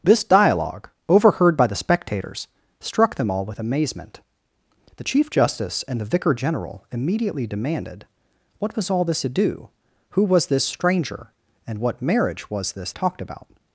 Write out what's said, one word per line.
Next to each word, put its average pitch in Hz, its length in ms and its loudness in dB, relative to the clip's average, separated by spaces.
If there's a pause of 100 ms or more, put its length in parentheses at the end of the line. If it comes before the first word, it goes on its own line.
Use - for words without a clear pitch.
This 220 200 6
dialogue, 123 640 2 (180)
overheard 185 480 6
by 135 120 4
the 101 80 -4
spectators, - 720 -4 (320)
struck - 360 0
them 113 140 -2
all 95 160 -2
with 104 140 -10
amazement. 113 640 -6 (760)
The 131 80 -14
chief 294 260 0
justice - 600 0
and 123 100 -2
the 107 60 -4
vicar 160 280 0
general 123 560 -4
immediately 156 560 -2
demanded 104 600 -6 (540)
what 214 180 -4
was 196 120 -4
all 180 140 2
this 160 220 -2
ado, 135 420 -2 (440)
who 208 120 2
was 185 220 4
this 135 180 0
stranger, - 680 -2 (340)
and 107 120 -6
what 120 220 -2
marriage 117 480 -2
was 101 220 -4
this 92 220 -10
talked - 320 -4
about. - 240 -12 (280)